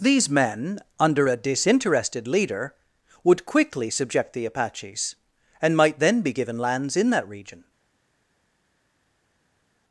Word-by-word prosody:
These 260 - +4
men, 140 - 0 0.2
under 145 -3 +3
a 125 - +2
disinterested 140 - +1
leader, - - -2 0.5
would 360 0 +5
quickly 300 - 0
subject 135 -5 -1
the 120 -2 -7
Apaches, 115 - -5 0.4
and 160 +1 +2
might 155 -1 +4
then 200 +10 +4
be 170 - -1
given 120 -2 -5
lands 125 +3 -2
in 200 +7 +2
that 240 - +1
region. 100 -4 -18
145 Hz, 120 wpm, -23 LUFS, -, 0.5 s, would